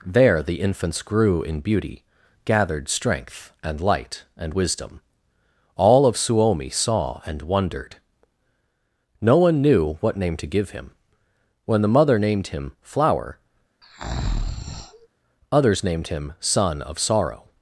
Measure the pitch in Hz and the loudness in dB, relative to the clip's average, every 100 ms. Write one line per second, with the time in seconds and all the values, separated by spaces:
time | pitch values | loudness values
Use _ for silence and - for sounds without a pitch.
0 | 90 101 131 82 76 82 98 92 87 - | 0 4 6 4 -2 -2 -2 -2 -4 -6
1 | - 104 107 85 71 78 85 104 - - | -2 2 2 2 -2 -6 0 -2 -2 -14
2 | _ _ _ _ - 110 90 76 67 - | _ _ _ _ 0 2 2 -4 -6 -4
3 | 123 73 62 - - _ 78 76 95 78 | -2 -4 -6 -20 -20 _ -10 -4 -2 -2
4 | - - _ - 82 95 90 - - - | -4 -18 _ -12 -6 -2 -2 -4 -10 -16
5 | _ _ _ _ _ _ _ - 98 127 | _ _ _ _ _ _ _ 2 6 8
6 | 135 - - 110 113 85 65 - - 110 | 6 2 0 2 2 2 -4 -4 -2 -2
7 | 69 60 - 78 80 98 92 67 - - | -2 -6 -10 -10 -2 0 0 -6 -12 -20
8 | _ _ _ _ _ _ _ _ _ _ | _ _ _ _ _ _ _ _ _ _
9 | _ _ 104 151 175 156 147 110 76 80 | _ _ 4 6 4 4 4 4 2 -2
10 | 110 98 90 80 78 95 101 - 62 _ | -4 -2 -4 -4 -4 -4 -4 -10 -16 _
11 | _ _ _ _ _ _ - 107 104 127 | _ _ _ _ _ _ -2 0 4 4
12 | 156 113 104 104 90 76 69 - - - | 4 2 2 -2 -4 -8 -10 -12 -8 -2
13 | 156 78 57 - _ _ _ _ _ - | 0 0 -4 -16 _ _ _ _ _ -16
14 | - 50 50 - 50 - - - - - | -8 -4 -2 -2 -4 -8 -12 -16 -18 -20
15 | _ _ _ _ _ 143 127 92 98 82 | _ _ _ _ _ 2 2 2 -2 -4
16 | 80 78 73 76 - 120 95 73 - - | -6 -8 -8 -8 -2 0 0 -2 -10 -8
17 | - 110 78 55 - _ | -2 0 0 -6 -20 _